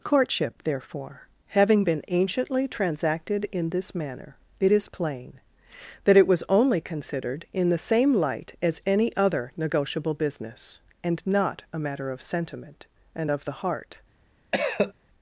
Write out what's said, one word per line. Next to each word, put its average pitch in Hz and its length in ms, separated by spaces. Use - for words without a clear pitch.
Courtship, - 600
therefore, 139 640
having 202 360
been 165 240
anciently 254 600
transacted 175 840
in 165 180
this 180 260
manner, 143 420
it 190 120
is 208 180
plain, 135 500
that 196 140
it 190 100
was 180 220
only 208 320
considered 147 720
in 180 160
the 170 80
same 254 360
light 147 480
as 170 240
any 214 300
other 170 400
negotiable 156 580
business, 127 640
and 170 220
not 196 460
a 165 80
matter 139 320
of 127 100
sentiment, 143 640
and 156 160
of 143 140
the 143 80
heart. - 480